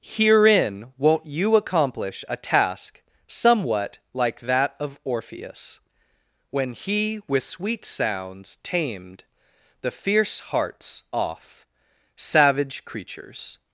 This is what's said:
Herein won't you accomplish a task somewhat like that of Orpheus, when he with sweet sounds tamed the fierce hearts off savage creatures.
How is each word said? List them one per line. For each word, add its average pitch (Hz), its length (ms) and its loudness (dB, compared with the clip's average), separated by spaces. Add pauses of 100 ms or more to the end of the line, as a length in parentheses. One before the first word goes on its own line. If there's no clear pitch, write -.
Herein 208 960 4
won't 156 300 2
you 180 280 2
accomplish 139 720 0
a 123 80 -4
task - 680 -2 (240)
somewhat 147 720 0 (140)
like 123 280 -2
that 127 380 0
of 139 240 -8
Orpheus, 110 760 -8 (720)
when 131 220 -2
he 208 540 -2
with 135 160 0
sweet 208 440 -4
sounds 95 760 -6
tamed 98 640 -6 (560)
the 127 100 -2
fierce 208 500 0
hearts - 640 -4 (100)
off 92 520 -6 (520)
savage 143 680 2
creatures. - 760 -14 (140)